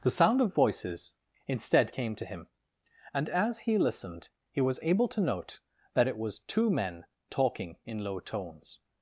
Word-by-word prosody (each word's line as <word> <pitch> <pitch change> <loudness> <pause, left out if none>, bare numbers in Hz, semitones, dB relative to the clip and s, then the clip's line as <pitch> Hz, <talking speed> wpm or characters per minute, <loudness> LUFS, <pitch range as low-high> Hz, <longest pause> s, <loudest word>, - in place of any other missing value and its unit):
The 125 - +6
sound 250 +4 +7
of 225 -7 +3
voices 90 - +1 0.3
instead - - +3
came 115 -4 -3
to - - -6
him, - - -10 0.7
and 145 +2 0
as 225 +6 0
he 220 -3 +3
listened 85 - 0 0.2
he - - 0
was 130 0 +2
able 185 +9 +4
to 220 - -2
note 120 - -2 0.4
that 120 - +6
it 130 - -2
was 110 -2 -1
two 225 +1 +1
men 90 - -1 0.3
talking 85 +1 0
in 110 -2 -6
low 100 -2 -4
tones. 85 -4 -7
125 Hz, 175 wpm, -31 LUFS, -, 0.7 s, sound